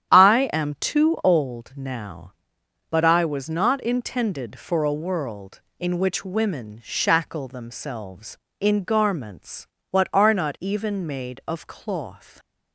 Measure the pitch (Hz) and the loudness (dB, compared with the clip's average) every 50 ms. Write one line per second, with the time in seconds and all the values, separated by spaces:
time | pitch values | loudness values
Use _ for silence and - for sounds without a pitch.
0 | _ _ 170 185 190 202 220 254 269 240 - 160 151 147 147 _ - - - 294 | _ _ 8 8 10 8 6 4 2 0 0 -2 -2 -2 -4 _ -6 0 2 4
1 | 302 320 320 - - 185 175 160 143 127 120 117 120 - 135 139 135 131 127 117 | 4 4 2 2 4 4 4 4 2 0 -6 -10 -12 -12 -12 -8 -8 -6 -6 -6
2 | 107 98 85 85 85 92 _ _ _ _ _ _ _ _ _ _ _ _ - 160 | -6 -8 -10 -12 -14 -18 _ _ _ _ _ _ _ _ _ _ _ _ 0 4
3 | 160 165 170 175 170 156 147 139 135 156 160 165 190 233 277 262 - 233 247 247 | 6 6 6 4 2 0 -2 -4 -4 -4 -2 0 2 0 0 0 -2 -2 -2 -2
4 | 240 - - 254 233 214 170 143 127 107 113 - - - 180 160 151 147 147 151 | -2 -4 -4 -2 -2 -2 -2 -4 -6 -8 -10 -14 -6 -2 0 0 2 0 -2 -2
5 | 160 180 185 170 143 123 107 101 98 95 - - _ _ _ _ 175 180 175 175 | -4 -4 -2 -2 -4 -4 -8 -10 -12 -16 -18 -20 _ _ _ _ -4 -2 0 0
6 | 185 185 - - - 190 180 220 220 214 170 131 113 107 104 110 - - - - | 0 0 -2 -4 -8 -4 -2 -2 -2 0 -2 -4 -8 -10 -14 -16 -14 -10 -6 -2
7 | - 208 170 165 156 _ - 156 135 123 127 127 117 117 - - - 147 127 113 | 2 2 2 2 2 _ -8 -8 -8 -6 -8 -10 -10 -10 -12 -10 -8 -8 -6 -6
8 | 104 95 95 90 110 - - _ _ _ _ _ 196 208 208 208 180 - 220 214 | -8 -10 -12 -14 -16 -18 -18 _ _ _ _ _ 0 2 2 2 0 0 0 2
9 | 214 208 185 151 117 107 92 - _ - - - - _ _ _ _ _ - 190 | 2 2 0 -2 -6 -8 -12 -14 _ -16 -18 -18 -18 _ _ _ _ _ 0 0
10 | 185 - - 196 208 220 214 196 165 147 - _ 170 190 202 202 214 214 202 196 | 0 4 4 4 4 6 4 2 0 -2 -4 _ -4 -4 -4 -2 -2 -4 -4 -4
11 | 180 156 143 135 127 123 127 - _ - 165 165 - - - - - 214 196 165 | -4 -4 -4 -4 -6 -6 -8 -8 _ -6 -6 -6 -8 -18 -20 -12 -6 -4 -4 -4
12 | 127 92 98 - - - - - _ _ _ _ _ _ | -6 -8 -12 -16 -20 -20 -20 -20 _ _ _ _ _ _